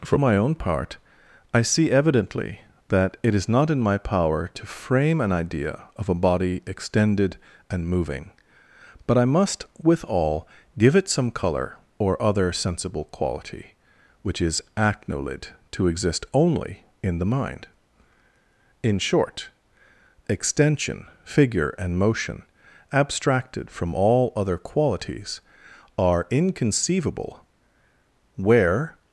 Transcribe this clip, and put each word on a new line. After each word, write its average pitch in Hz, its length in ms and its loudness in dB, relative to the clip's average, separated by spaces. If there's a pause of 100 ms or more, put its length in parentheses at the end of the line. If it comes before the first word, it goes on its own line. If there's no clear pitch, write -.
For - 140 2
my 135 220 4
own 127 180 2
part, - 420 -4 (560)
I 117 100 4
see 156 280 2
evidently 135 680 0 (280)
that 95 340 2
it 110 120 4
is 98 140 0
not 135 200 2
in 147 120 0
my 101 180 0
power 82 560 0
to - 120 -14
frame 151 540 0
an 101 120 0
idea 82 640 -4
of 101 120 -4
a 90 60 2
body 90 520 0
extended 101 720 0 (320)
and 87 200 -4
moving, 76 420 -2 (760)
but 117 120 4
I 123 60 4
must 160 400 0 (140)
withal 87 680 0 (300)
give 127 160 6
it 190 140 2
some 123 220 -2
colour 69 460 -4 (220)
or 95 240 0
other 98 300 2
sensible 82 520 -6
quality - 720 -8 (480)
which 95 180 -4
is 82 200 0 (160)
ACKNOWLEDGED 73 760 -4 (180)
to 95 160 0
exist 85 480 -2
only 143 500 0 (180)
in 87 160 -2
the 87 60 -2
mind. 107 440 -4 (1120)
In 104 160 0
short, - 520 -2 (800)
extension, - 800 0 (180)
figure, 107 540 2
and 90 200 -2
motion, - 440 -2 (500)
abstracted 139 800 -2
from 85 240 -6
all 117 400 2
other 95 240 -2
qualities, 104 840 -4 (560)
are 87 340 2
inconceivable. - 1160 -2 (880)
Where 107 640 2 (140)